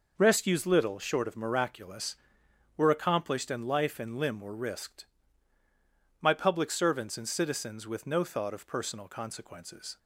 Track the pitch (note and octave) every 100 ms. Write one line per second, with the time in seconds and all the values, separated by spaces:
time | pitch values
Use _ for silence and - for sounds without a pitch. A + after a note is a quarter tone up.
0 | _ - G#3 G#3 - E3+ F3 F3+ A2 G2
1 | - C#3 A2 A2 A2+ B2+ B2 - F#2 G2+
2 | - - _ _ _ _ _ - D#3 D3+
3 | - E3+ - C3 - B2+ A#2 D3 D3+ -
4 | A2+ A#2+ D3 G#2+ G2+ A2 A#2+ F2+ - -
5 | - _ _ _ _ _ _ _ _ _
6 | _ _ D#3 D#3 F#3+ E3+ D#3 - F3 C3+
7 | G#2+ - A2+ - E3 C3+ A#2 A2 A2 A2
8 | - D#3+ F3 - G#2 G2+ - C3 - G#2+
9 | G2 - A2+ - - F2 - - - -